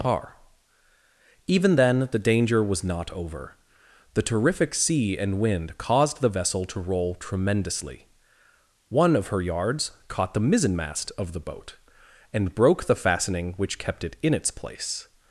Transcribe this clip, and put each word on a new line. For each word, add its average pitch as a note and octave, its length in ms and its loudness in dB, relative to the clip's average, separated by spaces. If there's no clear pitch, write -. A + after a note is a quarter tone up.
par B2 380 -2
Even F#3 300 4
then B2+ 360 4
the G#2 140 -2
danger A2+ 380 4
was G2+ 200 -2
not F2 280 -4
over. D#2+ 440 -10
The A2 80 2
terrific D3+ 500 2
sea A#2 420 0
and G2 240 -2
wind F#2 380 -2
caused C#3 440 0
the A2 140 2
vessel F#2 300 -2
to - 140 -10
roll F2+ 340 -2
tremendously. F#2 960 -4
One D#3+ 260 4
of G2+ 120 0
her F#2+ 160 -2
yards F2+ 480 -2
caught - 260 -4
the G#2+ 140 2
mizzenmast F#2+ 720 0
of E2+ 140 -6
the E2+ 60 -6
boat, D2 380 -12
and G2+ 220 -2
broke C#3 300 4
the A#2 100 4
fastening F2 580 0
which G2 240 -4
kept - 260 -6
it E2+ 200 -8
in D#3 100 2
its - 160 -2
place. - 580 -10